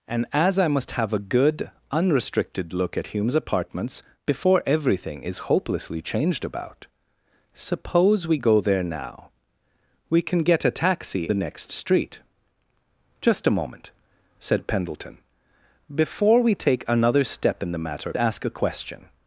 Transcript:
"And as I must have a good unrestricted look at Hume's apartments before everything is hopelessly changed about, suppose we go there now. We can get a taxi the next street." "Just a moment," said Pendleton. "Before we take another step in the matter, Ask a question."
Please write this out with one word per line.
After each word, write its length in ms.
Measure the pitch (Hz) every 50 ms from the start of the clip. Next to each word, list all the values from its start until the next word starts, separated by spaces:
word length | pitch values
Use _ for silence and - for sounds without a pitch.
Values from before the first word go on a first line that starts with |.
| _
"And 180 | - 117 117 120 - -
as 260 | 147 165 185 185 185
I 80 | 180
must 240 | 151 147 139 - -
have 220 | - - 117 101 107
a 60 | 101
good 500 | 101 95 123 123 135 151 151 151 - - _ _ _ _
unrestricted 800 | - 156 180 190 160 127 - - - - 95 _ _ - 90 82 92
look 240 | 90 92 90 -
at 100 | 92 82
Hume's 280 | - - 104 104 117 131
apartments 640 | 151 - - - 92 87 _ - 90 101 127 - - - _ _ _ _
before 380 | - 135 - - 185 190 180 -
everything 580 | 135 143 160 147 135 101 90 - - 73 69 64
is 260 | 85 92 - - -
hopelessly 520 | 147 190 - - 98 80 - - 82 82
changed 440 | - - - 107 143 180 165 - -
about, 420 | 80 62 55 50 - - _ - _ _ _ _ _ _ _ _ _ _ _ _ _ _
suppose 720 | - - - 180 - _ - - 175 180 202 214 196 165
we 100 | 160 165
go 260 | 143 117 117 110 107
there 220 | 92 104 98 95 90
now. 480 | 87 82 76 65 60 - - - - _ _ _ _ _ _ _ _ _ _ _ _ _ _ _ _
We 120 | 165 170
can 220 | 165 - 180 175 160
get 220 | 160 170 156 -
a 60 | 135
taxi 580 | - - 156 185 185 - - - - 95 85
the 80 | 80 104
next 380 | 101 87 78 - - - -
street." 480 | - - - - 185 165 - - - - _ _ _ _ _ _ _ _ _ _ _ _ _ _ _ _ _ _ _ _
"Just 280 | - 240 208 - - 139
a 80 | 107
moment," 340 | 92 78 64 60 - - - _ _ _ _ _ _ _ _ _ _
said 300 | - - 113 98 - -
Pendleton. 500 | 113 98 90 85 78 - - - 55 - _ _ _ _ _ _ _ _ _ _ _ _ _ _
"Before 480 | 143 147 156 - - - 208 208 226 247
we 140 | 233 240 202
take 300 | - - 147 131 123 -
another 380 | - 117 117 117 120 123 143 135
step 380 | - - - - 113 95 -
in 100 | 98 87
the 60 | 85 82
matter, 340 | 80 80 73 73 - 87 -
Ask 260 | - 117 113 110 - -
a 80 | 117
question." 560 | - - 120 90 - - - - 104 95 82 - _ _ _